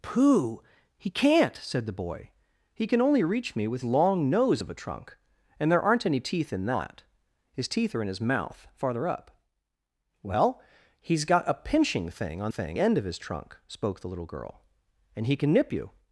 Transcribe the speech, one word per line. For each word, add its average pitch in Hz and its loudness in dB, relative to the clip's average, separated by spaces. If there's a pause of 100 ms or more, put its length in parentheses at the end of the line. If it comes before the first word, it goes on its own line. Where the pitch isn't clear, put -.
"Pooh! 220 2 (340)
He - -6
can't!" 294 4
said - -4
the 107 -4
boy. 85 -8 (420)
"He 220 -4
can 233 4
only 269 4
reach 214 -2
me 107 0
with 123 -4
long 151 2
nose 180 2
of 107 -8
a 87 -12
trunk, - -12 (440)
and 151 2
there 175 4
aren't 226 2
any 135 2
teeth - -4
in 95 -4
that. 110 -4 (500)
His 131 -6
teeth 226 -2
are 113 -2
in 101 -2
his 95 -6
mouth, 113 -4
farther 127 -4
up." - -10 (840)
"Well, 131 0 (400)
he's 156 -2
got 175 2
a 151 -2
pinching 127 0
thing 85 -6
on 107 -4
thing 90 -4
end 208 2
of 107 0
his 87 -6
trunk," - -10
spoke - -6
the 92 -10
little 90 -8
girl, 60 -12 (540)
"and 110 -4
he 139 2
can 147 2
nip 247 4
you." 92 -6 (220)